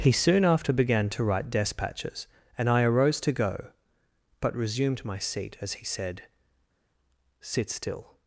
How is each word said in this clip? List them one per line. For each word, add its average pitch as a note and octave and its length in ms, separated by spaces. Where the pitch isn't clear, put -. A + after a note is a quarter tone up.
He C3+ 100
soon F#3 320
after E3 300
began A#2+ 380
to A#2+ 120
write G#2 280
despatches, - 720
and A#2 100
I A#2+ 140
arose B2+ 400
to D3+ 100
go, G#2 360
but - 160
resumed A#2+ 500
my G2 140
seat - 420
as G2+ 120
he - 120
said," F#2 380
Sit - 280
still." - 460